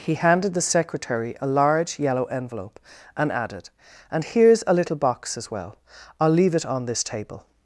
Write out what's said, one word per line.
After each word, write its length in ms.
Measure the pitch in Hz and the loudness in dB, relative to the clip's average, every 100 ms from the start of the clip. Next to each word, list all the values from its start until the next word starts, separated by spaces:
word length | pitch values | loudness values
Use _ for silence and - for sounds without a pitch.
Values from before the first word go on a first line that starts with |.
He 120 | - | -4
handed 400 | 151 175 175 196 | 0 4 4 2
the 100 | 175 | -2
secretary 680 | - 175 160 151 - 117 117 - | 0 0 0 -8 -4 -4 -4 -6
a 60 | 135 | -2
large 520 | 139 143 156 170 - | 2 2 2 -2 -4
yellow 240 | 143 127 | -2 0
envelope 560 | 123 131 123 113 95 - - - - | -2 -6 -8 -10 -12 -16 -20 -20 -14
and 160 | - 151 | -4 -4
added: 380 | 113 110 98 - _ _ - _ | -4 -6 -10 -16 _ _ -20 _
"And 140 | 160 | -6
here's 400 | 156 233 226 226 | -2 6 6 6
a 80 | - | 4
little 240 | 175 170 147 | 0 0 0
box 400 | 135 120 - - | 0 0 -8 -10
as 140 | - | -8
well; 260 | 104 87 - _ - - _ | -8 -10 -16 _ -20 -20 _
I'll 140 | 160 | 2
leave 220 | 160 185 | 4 4
it 100 | 165 | 2
on 200 | - 131 | -2 -6
this 180 | 123 117 | -4 -6
table. 420 | - 110 104 92 _ _ | -6 -8 -10 -16 _ _